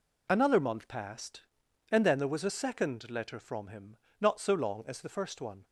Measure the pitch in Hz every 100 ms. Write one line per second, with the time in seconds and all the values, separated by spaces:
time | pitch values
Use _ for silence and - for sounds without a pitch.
0 | _ _ - 202 285 226 135 110 - 123
1 | 101 110 - - _ _ _ _ _ 220
2 | 196 139 139 151 196 - 262 - 170 117
3 | - 117 113 117 - 113 101 107 98 110
4 | _ _ 208 - - 196 110 101 113 127
5 | - - 190 - 120 98 92